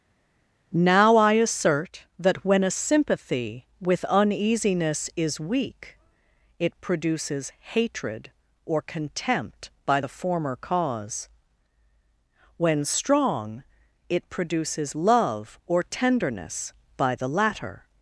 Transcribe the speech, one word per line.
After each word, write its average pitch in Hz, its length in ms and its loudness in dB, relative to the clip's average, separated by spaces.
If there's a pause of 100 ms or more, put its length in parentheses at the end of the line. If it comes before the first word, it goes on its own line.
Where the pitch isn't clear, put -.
(760)
Now 190 420 6
I 214 160 6
assert, 185 720 0 (140)
that 180 280 0
when 190 180 4
a 185 60 0
sympathy 135 960 -2 (120)
with 180 260 0
uneasiness 196 1120 0
is 160 220 -2
weak, 185 600 -6 (600)
it - 220 -2
produces 156 800 -4
hatred 123 720 -4 (340)
or 151 160 -2
contempt - 880 -6 (160)
by 139 160 2
the 135 100 -4
former 160 480 -4
cause; 123 720 -4 (1300)
when 156 280 2
strong, 143 800 -2 (460)
it 175 180 -2
produces 160 680 -4
love 156 720 0
or 175 160 0
tenderness 170 920 -2 (240)
by 127 180 2
the 131 120 -4
latter. 175 580 -4 (160)